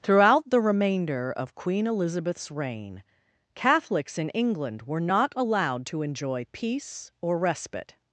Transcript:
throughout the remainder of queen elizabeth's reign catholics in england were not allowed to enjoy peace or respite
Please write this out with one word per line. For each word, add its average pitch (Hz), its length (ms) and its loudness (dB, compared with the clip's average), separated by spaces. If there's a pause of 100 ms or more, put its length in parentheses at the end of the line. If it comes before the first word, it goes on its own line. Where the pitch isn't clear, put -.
throughout 214 460 6
the 247 100 4
remainder 190 720 2
of - 220 -6
queen 196 320 -2
elizabeth's 175 640 -2
reign 110 540 -6 (500)
catholics 247 640 0
in 160 120 -2
england 151 520 -2
were 143 180 -4
not 190 360 2
allowed 185 520 0
to 156 160 -4
enjoy 135 500 -4
peace - 580 -6 (100)
or 170 160 0
respite 165 580 -4 (180)